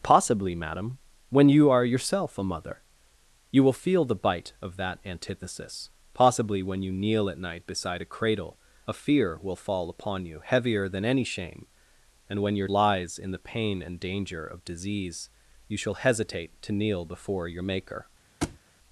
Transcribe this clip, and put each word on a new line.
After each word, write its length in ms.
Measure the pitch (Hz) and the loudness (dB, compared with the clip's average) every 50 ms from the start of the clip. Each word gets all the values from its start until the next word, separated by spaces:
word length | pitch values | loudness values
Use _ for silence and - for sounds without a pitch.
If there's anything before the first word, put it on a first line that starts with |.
| - | 8
Possibly, 520 | - 143 185 - - 123 101 98 92 85 | 8 8 8 8 4 0 0 0 -4 -4
madam, 420 | 85 82 78 80 90 101 117 131 - _ - _ _ _ _ | -6 -6 -6 -6 -6 -6 -8 -10 -12 _ -20 _ _ _ _
when 180 | 120 139 143 | 6 8 8
you 220 | 143 139 151 151 143 | 10 10 8 8 8
are 160 | 127 123 123 | 6 6 4
yourself 520 | 123 123 123 - - 196 196 180 - - - | 2 0 -2 -2 -2 -2 -2 -4 -6 -6 -6
a 40 | 95 | -4
mother, 380 | 95 87 82 - - - - _ _ _ _ _ _ _ _ _ _ _ _ _ _ | -4 -4 -6 -8 -12 -14 -14 _ _ _ _ _ _ _ _ _ _ _ _ _ _
you 120 | - 135 135 | 4 6 6
will 100 | 135 123 | 6 4
feel 320 | - - 175 185 180 151 | 2 -2 2 2 2 2
the 100 | 120 110 | 2 0
bite 380 | 92 - 104 90 85 - - - - | 0 0 0 0 0 -6 -14 -16 -12
of 160 | - 95 87 | -12 -12 -8
that 200 | 92 92 92 90 - - | -6 -6 -6 -6 -8 -10
antithesis: 880 | 98 90 82 - - 95 - - 90 - - - - - - - - _ _ _ - - | -12 -10 -10 -8 -10 -10 -10 -10 -14 -12 -12 -14 -14 -14 -16 -16 -18 _ _ _ -20 4
possibly 480 | - 127 127 120 - 117 104 104 95 92 | 6 6 6 6 4 -2 0 0 -2 -2
when 180 | 95 92 95 | -2 -2 -2
you 100 | 95 95 | -2 -4
kneel 380 | 95 95 101 107 110 110 104 98 | -2 -2 0 2 2 2 2 0
at 80 | 80 | -2
night 300 | 78 92 87 82 87 - | -6 -8 -10 -10 -10 -12
beside 340 | - 87 - - 95 90 87 | -10 -8 -6 -6 -6 -6 -6
a 100 | 87 _ | -8 _
cradle, 480 | - - 113 113 110 101 85 80 - _ _ _ _ - _ | -6 -2 0 0 0 0 -4 -12 -14 _ _ _ _ -14 _
a 60 | - - | -10 -10
fear 440 | - - - 147 143 113 87 80 76 95 | -6 0 0 2 2 2 0 -4 -6 -6
will 120 | 95 90 | -8 -8
fall 360 | - - - 98 92 87 82 | -6 -4 -4 -2 -2 -2 -6
upon 340 | - - - 107 98 95 92 | -8 -8 -6 -6 -4 -4 -6
you, 160 | 85 80 76 - | -8 -12 -14 -4
heavier 460 | - 131 127 120 123 110 101 98 95 | 0 0 0 2 0 0 0 -2 -2
than 160 | 95 95 101 | -4 -2 0
any 180 | 117 131 135 113 | 0 0 0 0
shame; 440 | - - - 90 80 - - - _ _ _ _ _ _ _ _ _ _ _ _ | -2 -6 -8 -8 -10 -12 -18 -20 _ _ _ _ _ _ _ _ _ _ _ _
and 140 | - 98 101 | -8 -4 -2
when 140 | 101 104 104 | 0 0 0
your 120 | 101 98 95 | 0 0 2
lies 480 | 98 101 104 104 101 92 90 85 - | 4 4 4 4 4 2 -2 -6 -10
in 140 | - 87 95 | -10 -8 -8
the 80 | 92 - | -8 -8
pain 420 | _ - - 117 110 107 98 90 | _ -8 -6 -4 -2 -2 -2 -4
and 200 | 78 85 90 87 | -6 -8 -10 -8
danger 440 | - 90 95 101 98 - 92 80 78 | -6 -4 -4 -4 -4 -6 -8 -10 -10
of 200 | - - 90 _ | -10 -14 -14 _
disease, 640 | - 87 85 92 101 104 101 95 87 82 - - - _ _ _ _ _ - - _ | -12 -12 -8 -6 -6 -4 -4 -4 -6 -8 -12 -14 -16 _ _ _ _ _ -20 -10 _
you 80 | 107 | -8
shall 180 | 101 - 117 120 | -4 -4 -4 -4
hesitate 640 | - - 131 123 104 107 - - 90 82 - - - | 2 2 2 2 2 -2 -4 -4 -8 -8 -10 -14 -16
to 120 | - - | -8 -4
kneel 320 | 104 101 107 107 101 87 85 | -2 0 0 0 0 -2 -4
before 420 | 82 87 - - - 98 92 85 | -8 -12 -12 -6 -4 -4 -4 -4
your 160 | 87 85 87 | -6 -6 -6
Maker. 460 | 92 98 95 95 - - - 107 - _ _ _ _ _ _ _ - - - - _ _ _ _ _ _ | -4 -4 -4 -4 -6 -8 -14 -14 -14 _ _ _ _ _ _ _ -6 -6 -6 -20 _ _ _ _ _ _